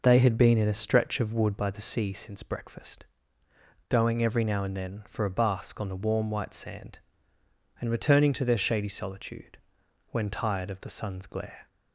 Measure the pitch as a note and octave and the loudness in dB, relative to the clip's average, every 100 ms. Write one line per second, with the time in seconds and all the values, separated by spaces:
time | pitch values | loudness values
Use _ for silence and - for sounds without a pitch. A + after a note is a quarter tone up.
0 | B2 B2 B2+ A2+ A#2+ A2+ G#2+ G#2 - B2 | 6 6 6 6 6 6 2 0 2 2
1 | - - A2 A2+ G#2+ G2+ G2+ G2+ - - | 2 -4 -2 2 0 2 -4 -2 -4 -2
2 | G2+ F#2+ - G2+ - G2 - - - - | -4 -6 -10 -12 -8 -8 -8 -18 -16 -18
3 | - _ _ _ _ _ _ _ _ A#2+ | -20 _ _ _ _ _ _ _ _ 2
4 | A#2 A#2 A#2 A#2 A2 G#2 G2 F#2+ F#2 G2+ | 2 2 2 2 0 0 -2 -4 -6 -8
5 | - - G2+ F#2 A2 F#2+ - - G2+ F#2+ | -12 -4 -2 2 0 0 -6 -6 -6 -2
6 | G#2+ A2 A2 G#2+ - - - G2 - - | 0 0 0 -4 -4 -6 -8 -10 -14 -18
7 | _ _ _ _ _ _ _ _ A#2+ A#2 | _ _ _ _ _ _ _ _ -4 0
8 | - C#3+ D3 C3+ B2 A#2 - A2 G2+ - | 4 4 4 2 0 0 0 -2 -2 -6
9 | G2 F#2+ - D#2+ - - _ _ _ _ | -8 -8 -12 -14 -16 -20 _ _ _ _
10 | _ A#2+ G#2 - A2+ F#2+ F#2 F#2 - - | _ -4 -2 -2 -2 -2 -4 -8 -8 -6
11 | G#2 F#2 - - - - - _ _ | -6 -8 -8 -8 -8 -14 -20 _ _